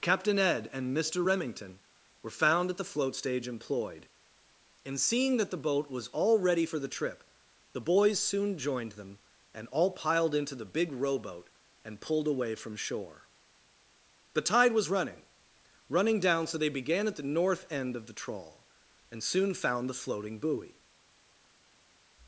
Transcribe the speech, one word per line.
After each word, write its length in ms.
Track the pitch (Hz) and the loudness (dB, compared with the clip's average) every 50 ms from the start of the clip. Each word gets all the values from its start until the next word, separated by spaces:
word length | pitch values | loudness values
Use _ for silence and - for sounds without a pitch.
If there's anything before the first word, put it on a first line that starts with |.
Captain 380 | - 170 185 185 - 208 202 196 | 4 2 2 2 2 2 2 4
Ed 280 | 190 180 147 117 110 - - | 4 4 2 0 -2 -6 -6
and 220 | 135 131 127 131 | -4 -2 0 0
Mister 280 | 151 156 - - 180 | 0 0 0 -2 0
Remington 600 | 175 185 190 190 160 123 104 - 104 95 92 - _ _ _ _ _ _ _ _ | 2 2 2 2 0 -4 -6 -8 -12 -12 -14 -18 _ _ _ _ _ _ _ _
were 80 | - 110 | -12 -12
found 400 | - - 160 151 160 175 180 180 | -2 2 4 4 6 4 2 0
at 60 | 180 | -2
the 80 | - 180 | -4 -6
float 320 | - - 151 135 135 - | -4 0 0 0 0 0
stage 320 | - - 131 127 127 120 123 | -2 -2 -2 -2 0 -2 -4
employed 580 | 120 110 - - 139 123 110 95 85 80 - - _ _ _ _ _ _ _ _ _ _ _ _ _ _ _ | -8 -8 -4 -2 -2 -2 -2 -4 -8 -12 -18 -20 _ _ _ _ _ _ _ _ _ _ _ _ _ _ _
in 120 | 135 135 | -8 -4
seeing 420 | 135 - - 226 240 262 262 262 233 | -2 0 0 2 2 4 4 4 2
that 120 | 202 - | 2 0
the 60 | 190 | -2
boat 340 | 160 135 151 143 143 151 - | -2 0 2 2 2 0 -2
was 160 | 131 123 110 - | -6 -6 -6 -4
all 300 | - 147 180 220 226 214 | -2 0 4 4 4 6
ready 260 | 180 180 180 170 | 6 4 4 4
for 160 | 165 151 - 151 | 2 0 0 -4
the 100 | 135 127 | -4 -4
trip. 360 | - - 151 120 - - - _ _ _ _ _ _ _ _ _ | -4 -4 -4 -4 -4 -8 -18 _ _ _ _ _ _ _ _ _
The 80 | _ 127 | _ -4
boys 400 | 117 131 139 - 202 208 214 - | 0 4 4 6 6 4 4 2
soon 380 | - - - 196 202 202 196 151 | -2 0 0 0 0 0 -2 -2
joined 340 | 120 143 135 123 117 110 | -2 -2 -2 -2 -4 -6
them 260 | 98 104 98 95 101 101 _ _ _ _ _ _ - | -10 -12 -14 -14 -14 -18 _ _ _ _ _ _ -12
and 140 | 110 110 - | -12 -12 -2
all 240 | 127 147 175 196 | 2 2 2 2
piled 420 | 190 - - 156 165 165 165 160 147 | 2 -2 0 2 4 4 4 4 2
into 200 | 147 147 143 143 | 0 0 -2 -6
the 120 | 123 110 | -8 -10
big 260 | 92 - 156 175 170 | -4 0 -2 0 0
rowboat 560 | 139 123 135 139 139 127 107 101 87 87 - - _ _ _ _ _ _ | 0 -2 0 0 0 -2 -2 -6 -10 -10 -14 -18 _ _ _ _ _ _
and 180 | _ 113 107 107 | _ -14 -12 -12
pulled 280 | - - 160 156 151 151 | -4 0 0 0 2 0
away 260 | 143 131 123 113 113 | 0 0 0 -2 -4
from 220 | - - 117 104 | -6 -6 -10 -8
shore. 540 | 104 - - 127 110 98 85 78 - - _ _ _ _ _ _ _ _ _ _ _ _ _ _ _ _ _ _ _ _ _ _ | -6 -6 -4 -4 -6 -6 -8 -14 -20 -20 _ _ _ _ _ _ _ _ _ _ _ _ _ _ _ _ _ _ _ _ _ _
The 80 | - | -2
tide 300 | - - 190 240 247 247 | 0 2 4 6 6 6
was 180 | 226 220 180 151 | 4 2 0 2
running 320 | 190 196 160 117 87 - - _ _ _ _ _ _ _ _ _ _ _ _ _ | 0 -2 -2 -4 -6 -14 -20 _ _ _ _ _ _ _ _ _ _ _ _ _
running 320 | 131 175 202 226 226 202 | 0 2 2 4 2 4
down 260 | 165 185 170 165 165 | 4 4 4 2 2
so 120 | 156 - 156 | -2 -2 0
they 100 | 156 151 | 0 0
began 380 | 147 139 123 139 165 190 208 | 0 -2 -2 0 0 0 0
at 100 | 214 - | -2 -4
the 60 | - | -2
north 480 | 143 139 147 165 180 190 185 - - - | -4 0 2 2 2 2 2 -2 -4 -6
end 240 | 160 139 131 127 123 | -4 -4 -2 -2 -4
of 80 | 120 110 | -6 -8
the 80 | 110 | -10
trawl 540 | 113 - - - 113 98 85 80 - - _ _ _ _ _ _ _ _ _ _ | -12 -10 -8 -8 -8 -8 -10 -14 -18 -20 _ _ _ _ _ _ _ _ _ _
and 120 | - 113 | -12 -8
soon 320 | - - - 185 196 202 175 | -6 0 2 2 2 2 0
found 340 | - - 135 123 123 123 131 | 0 0 0 0 0 -2 -4
the 60 | 127 | -6
floating 440 | - - 131 117 104 104 107 110 107 | -6 -4 -4 -4 -4 -4 -8 -8 -4
buoy. 400 | 127 160 147 113 90 - - _ _ _ _ _ _ _ _ _ _ _ _ _ _ _ _ _ _ _ _ _ _ _ _ _ _ _ _ _ - | -2 -2 -2 -2 -4 -10 -20 _ _ _ _ _ _ _ _ _ _ _ _ _ _ _ _ _ _ _ _ _ _ _ _ _ _ _ _ _ -20